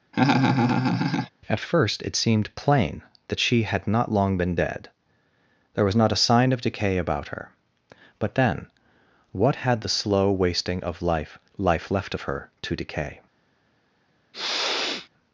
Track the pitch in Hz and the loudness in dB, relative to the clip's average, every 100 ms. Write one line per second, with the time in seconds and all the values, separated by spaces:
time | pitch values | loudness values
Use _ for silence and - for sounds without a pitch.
0 | _ - 135 131 127 131 120 123 127 120 | _ 0 4 4 4 4 2 2 0 0
1 | - - - _ - 110 - 170 110 - | 0 -2 -6 _ -4 -4 0 2 2 -2
2 | - - 117 110 104 - - 143 85 80 | -6 -2 2 2 0 -2 2 2 2 -4
3 | - _ - - - 120 107 98 - 110 | -16 _ -8 -4 0 0 0 -2 0 0
4 | - 104 98 95 87 85 78 - - _ | 2 2 2 2 0 0 -2 -4 -14 _
5 | _ _ _ _ _ _ _ - 101 107 | _ _ _ _ _ _ _ 0 2 4
6 | 110 101 - 120 127 127 117 - 101 92 | 2 2 2 4 4 0 -4 -2 -2 0
7 | 82 73 - - - _ _ _ _ - | -2 -4 -6 -12 -14 _ _ _ _ -20
8 | - _ 107 - 127 78 - _ _ _ | -20 _ -2 2 2 0 -8 _ _ _
9 | _ _ _ 95 120 - 127 117 - - | _ _ _ 0 0 2 0 0 -2 -4
10 | 107 98 98 95 90 87 - 90 87 82 | 0 2 2 2 0 0 -4 -4 -4 -2
11 | 85 82 73 - _ - 95 82 - 98 | -2 -2 -4 -16 _ -2 0 0 0 -4
12 | - 90 - 69 - _ - 82 - - | -4 -8 -6 -8 -10 _ -8 -8 -6 -8
13 | 71 - _ _ _ _ _ _ _ _ | -8 -10 _ _ _ _ _ _ _ _
14 | _ _ _ - - - - - - - | _ _ _ -10 -6 -4 -2 -4 -4 -8
15 | - _ _ | -12 _ _